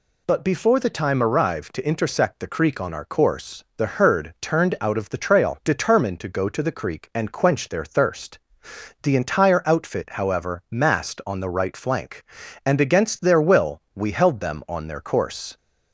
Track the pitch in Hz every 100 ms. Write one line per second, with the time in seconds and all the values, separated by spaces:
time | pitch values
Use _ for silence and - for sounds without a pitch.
0 | _ _ - 165 185 175 226 254 247 -
1 | 151 135 113 139 110 82 - - 147 156
2 | 156 - 110 _ 92 - 160 - 92 80
3 | 76 - 131 69 - - _ - 110 -
4 | 190 87 78 - - 156 180 156 107 107
5 | 104 135 - 202 98 69 - 143 - 226
6 | 113 87 98 95 98 - 151 - 98 78
7 | - 117 110 - 180 147 - 85 73 -
8 | 127 - - - _ _ - - - _
9 | 147 135 123 - 196 175 160 165 - 92
10 | - - 98 90 87 87 _ 117 151 92
11 | - - - 95 95 90 92 - 127 123
12 | 67 - _ - - - 135 143 143 180
13 | 214 - 180 170 151 175 78 76 _ -
14 | 107 98 180 117 87 76 - 82 78 78
15 | - 127 82 - - - _ _ _